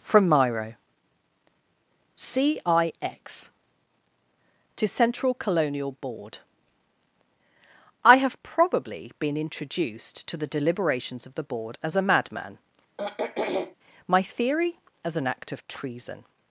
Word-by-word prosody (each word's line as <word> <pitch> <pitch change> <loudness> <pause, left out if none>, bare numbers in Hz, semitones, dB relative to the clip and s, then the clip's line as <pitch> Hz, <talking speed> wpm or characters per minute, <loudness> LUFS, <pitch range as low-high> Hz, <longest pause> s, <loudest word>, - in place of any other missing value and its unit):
From 210 -3 +6
MIRO 120 -8 +3 1.4
C 285 +4 +4
I 165 -1 +3
X - - -7 1.3
To 215 - +2
Central 240 +4 +2
Colonial 150 - -1
Board 130 -3 -10 1.6
I 245 +3 +12
have 265 -1 -1
probably 340 +10 0
been 150 -1 -2
introduced 150 -6 -4
to - - -2
the 155 -2 -5
deliberations 150 - -1
of 130 0 -18
the 160 - -6
Board 115 -4 -8
as 160 +2 -1
a 195 - +4
madman, 190 0 +1 1.5
my 185 +1 +6
theory 290 - -1 0.3
as 170 0 -3
an 140 -6 -1
act 125 - -6
of 140 - -10
treason. 125 -3 -5
160 Hz, 110 wpm, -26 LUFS, 135-225 Hz, 1.6 s, I